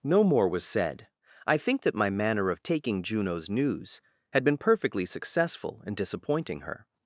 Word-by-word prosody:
No 180 +10 +6
more 195 - +5
was - - -2
said; - - -2 0.4
I 155 - +5
think 250 - 0
that - - +2
my 105 -1 +2
manner 100 -1 +1
of - - -4
taking 125 - -1
Juno's 90 -5 -3
news 135 +7 -2 0.3
had 135 -2 +4
been 145 +1 +4
perfectly 210 - +2
successful 165 - -2
in 105 - -6
disappointing 105 - -3
her. - - -10
115 Hz, 170 wpm, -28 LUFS, 100-160 Hz, 0.4 s, No